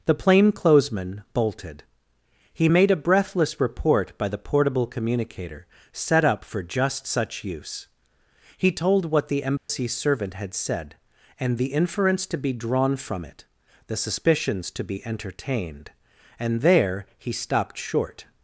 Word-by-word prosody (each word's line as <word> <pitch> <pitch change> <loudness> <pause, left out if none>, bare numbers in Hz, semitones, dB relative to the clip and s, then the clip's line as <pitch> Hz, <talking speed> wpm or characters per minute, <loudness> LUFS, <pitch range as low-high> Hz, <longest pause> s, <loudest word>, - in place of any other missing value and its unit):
The 160 - +4
plainclothesman 150 - +4
bolted. 95 -10 -3 0.7
He 165 - +2
made 180 +5 +6
a 170 -7 +2
breathless 180 -4 +2
report 95 - +1
by 100 -2 -2
the 105 - -5
portable 130 +1 +1
communicator 110 - -5 0.2
set 160 0 +2
up 150 - +2
for 105 -5 -6
just 135 +8 -2
such 115 -4 -3
use. 85 -7 -8 0.7
He 185 0 +3
told 185 +2 +2
what 155 -2 +1
the 140 -1 -2
Embassy 135 -2 -3
servant 115 -8 -1
had 95 0 -9
said, - - -4 0.4
and 125 -2 -1
the 130 +2 -2
inference 190 +4 +1
to - - -4
be 135 -1 -2
drawn 130 +3 0
from 95 -10 -7
it, - - -21 0.4
the - - -5
suspicions 105 - 0
to - - -6
be 100 +4 -8
entertained, 100 - -6 0.5
and 115 0 -2
there 100 - +4
he - - -6
stopped - - -2
short. - - -3
130 Hz, 145 wpm, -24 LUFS, 100-160 Hz, 0.7 s, made